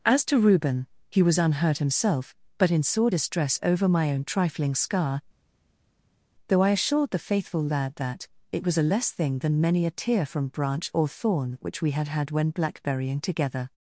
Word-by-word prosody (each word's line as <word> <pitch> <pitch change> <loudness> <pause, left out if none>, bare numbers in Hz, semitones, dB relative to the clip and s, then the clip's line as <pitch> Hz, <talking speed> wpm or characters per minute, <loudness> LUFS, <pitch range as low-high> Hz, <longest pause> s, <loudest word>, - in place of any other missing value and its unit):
As 270 +4 +5
to 280 - +3
Reuben, 150 - +3 0.2
he 190 - +4
was 170 -1 +5
unhurt 160 -2 +2
himself, 140 - 0 0.2
but 185 -4 +4
in 165 -2 +3
sore 220 - +2
distress 160 - 0
over 180 +2 +2
my 160 -5 +2
own 135 0 -2
trifling 155 -4 -1
scar, 140 -2 0 1.3
though 190 -3 +4
I 195 - +4
assured 290 +9 +2
the 180 - -4
faithful 195 -5 -1
lad 145 -2 -2
that 130 -2 -6 0.3
it - - -3
was 175 -2 0
a 155 -1 +3
less 220 +6 +1
thing 135 -6 -2
than 150 +1 0
many 170 +1 +2
a - - 0
tear 220 +2 -1
from 140 0 -4
branch 140 +3 -3
or 160 -2 +2
thorn 140 - -2
which - - -8
we 155 - +1
had 150 +1 -2
had 150 -1 -3
when 155 +1 0
blackberrying 140 -4 -3
together. 140 -6 -3
155 Hz, 185 wpm, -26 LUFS, 140-185 Hz, 1.3 s, As